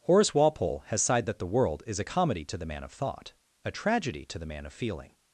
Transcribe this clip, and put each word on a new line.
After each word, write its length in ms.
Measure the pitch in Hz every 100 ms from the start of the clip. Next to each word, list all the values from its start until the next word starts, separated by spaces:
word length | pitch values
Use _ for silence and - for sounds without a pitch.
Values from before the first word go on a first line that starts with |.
Horace 280 | - 185 208
Walpole 500 | 143 151 156 85 71 -
has 160 | 110
sighed 240 | - 123 107
that 100 | -
the 80 |
world 380 | 90 117 104 76
is 140 | - 98
a 40 |
comedy 440 | 101 175 175 90
to 120 | 76 87
the 80 |
man 200 | 82 73
of 60 | 67
thought, 420 | - 135 - - _ _ _
a 60 | 110
tragedy 540 | - 202 233 143 73 65
to 120 | -
the 60 |
man 200 | 80 76
of 60 | 73
feeling. 400 | - 120 80 65 _ _